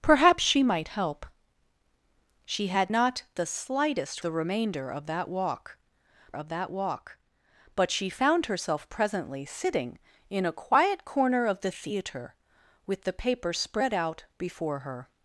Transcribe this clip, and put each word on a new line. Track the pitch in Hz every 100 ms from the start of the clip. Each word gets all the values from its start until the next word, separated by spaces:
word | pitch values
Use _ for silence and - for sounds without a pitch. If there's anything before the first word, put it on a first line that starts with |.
Perhaps | - 294 339 339
she | - 285
might | 254 175 160
help! | 214 175 147 - _ _ _ _ _ _ _ _ _ _ _
She | - - 202
had | 190 185
not | 226 247 247 -
the | - 170
slightest | - - 262 302 240 135 -
the | 170
remainder | 160 160 208 226 156 131
of | 143 151
that | 165 -
walk | 185 185 123 - - _ _ _ _ -
of | - 151
that | 165 185
walk, | 185 190 127 - - _ _ _ _ -
but | - 180
she | - 190
found | - 269 339
herself | - 190 - 151 -
presently | - 208 202 151 139
sitting | 139 - 370 185 123 123 _ _ _
in | 196
a | 180
quiet | 160 - 269 370 392
corner | - 277 262 247
of | 233 190
the | 190
theatre | - - 202 - 131 123 _ _ _ _ _ -
with | 196
the | -
paper | 180 247 247 170
spread | 170 - 214 262
out | 202 165 160 - _
before | 180 - 160 139
her. | 135 123 127 _